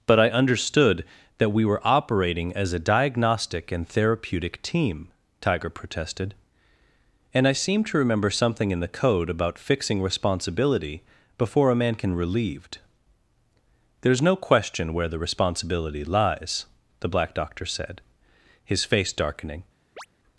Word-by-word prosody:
"But 115 Hz, -1 st, +7 dB
I 110 Hz, +1 st, +7 dB
understood 125 Hz, -1 st, +3 dB, 0.3 s
that 110 Hz, -2 st, +3 dB
we 110 Hz, +1 st, +3 dB
were 105 Hz, 0 st, 0 dB
operating 90 Hz, -, +2 dB
as 95 Hz, -2 st, -2 dB
a 90 Hz, -, -2 dB
diagnostic 115 Hz, -, +1 dB
and 85 Hz, -2 st, -5 dB
therapeutic 100 Hz, -5 st, -1 dB
team," 95 Hz, -, -2 dB, 0.3 s
Tiger -, -, 0 dB
protested. 95 Hz, +2 st, -8 dB, 1.0 s
"And 130 Hz, +1 st, +5 dB
I -, -, +6 dB
seem 195 Hz, +10 st, +1 dB
to 165 Hz, -, -1 dB
remember 110 Hz, -6 st, +2 dB
something 110 Hz, -1 st, +1 dB
in 90 Hz, -, -2 dB
the 85 Hz, -, -3 dB
code 85 Hz, 0 st, +1 dB
about 85 Hz, 0 st, -3 dB
fixing 120 Hz, -8 st, 0 dB
responsibility 95 Hz, -, -1 dB, 0.3 s
before 140 Hz, -3 st, +3 dB
a 125 Hz, -, +4 dB
man 120 Hz, -1 st, +1 dB
can 100 Hz, -4 st, -3 dB
relieved." 85 Hz, -2 st, -3 dB, 1.2 s
"There's 130 Hz, +2 st, +3 dB
no 185 Hz, +3 st, +5 dB
question 90 Hz, -, +1 dB
where 85 Hz, 0 st, -1 dB
the 80 Hz, -1 st, -7 dB
responsibility 85 Hz, -4 st, -2 dB
lies," 105 Hz, +5 st, 0 dB, 0.4 s
the -, -, -3 dB
Black -, -, -1 dB
Doctor -, -, -6 dB
said, -, -, -6 dB, 0.6 s
his -, -, 0 dB
face -, -, +2 dB
darkening. -, -, -5 dB
105 Hz, 135 wpm, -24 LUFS, 85-120 Hz, 1.2 s, But